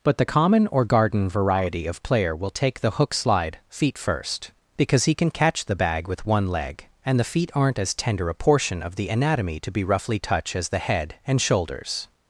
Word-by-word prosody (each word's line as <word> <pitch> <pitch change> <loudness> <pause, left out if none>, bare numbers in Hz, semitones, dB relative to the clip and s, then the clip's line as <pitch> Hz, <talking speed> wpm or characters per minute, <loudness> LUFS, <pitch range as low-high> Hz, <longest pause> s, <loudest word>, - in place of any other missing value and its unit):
But 145 - +3
the 130 - +3
common 190 - +4
or 130 - +2
garden 110 -3 +3
variety 95 -3 0
of 85 - -7
player 80 - +1
will 95 +4 -6
take 130 +2 -1
the - - +1
hook - - 0
slide, - - +1
feet - - -2
first, - - -4 0.2
because 130 -5 +3
he 160 - +4
can 165 +1 0
catch 160 +3 +1
the 100 - -2
bag 85 -3 -1
with 95 +2 -7
one 105 -3 +1
leg, 85 -2 -6 0.2
and 130 -1 +2
the 120 - +3
feet 170 +7 -2
aren't 135 -3 +2
as 95 -3 0
tender 100 -7 -2
a 85 - -3
portion 120 - +2
of 85 +2 -9
the 100 -3 -4
anatomy 110 - 0
to - - -8
be 105 -3 -2
roughly 100 +3 0
touch - - -2
as - - -2
the - - -2
head - - -2
and 135 -1 +2
shoulders. - - -1
105 Hz, 215 wpm, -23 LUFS, 95-135 Hz, 0.2 s, common